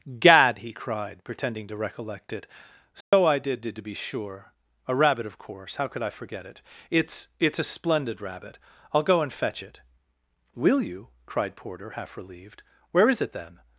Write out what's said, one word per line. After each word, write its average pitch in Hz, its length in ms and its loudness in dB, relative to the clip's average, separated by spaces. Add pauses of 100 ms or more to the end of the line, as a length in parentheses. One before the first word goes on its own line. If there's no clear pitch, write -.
(180)
"Gad!" 139 420 8
he 117 140 -12
cried, 104 500 -8
pretending 113 440 -6
to 104 100 -10
recollect 107 560 -8
it, 104 140 -10 (440)
"so - 320 4
I 151 140 4
did 131 240 -4
did 110 140 -6
to 107 80 -12
be 104 100 -8
sure, 98 580 -8 (360)
a 127 80 0
rabbit, 131 320 4
of 104 100 -14
course, 98 380 -14
how 139 120 -4
could 127 140 -8
I 110 80 -4
forget 101 340 -10
it? - 200 -18 (260)
It's - 380 -2 (120)
it's 160 200 0
a 156 140 -2
splendid 143 460 -2
rabbit. 95 380 -12 (360)
I'll 151 100 4
go 175 180 4
and 139 100 -2
fetch - 320 -4
it!" - 200 -18 (760)
"Will 220 260 4
you?" 98 280 -8 (160)
cried 101 320 -2
Porter, 101 320 -10
half - 260 -10
relieved. 95 460 -16 (300)
"Where 202 180 6
is 247 100 0
it, 123 140 -2
then?" 87 260 -12 (180)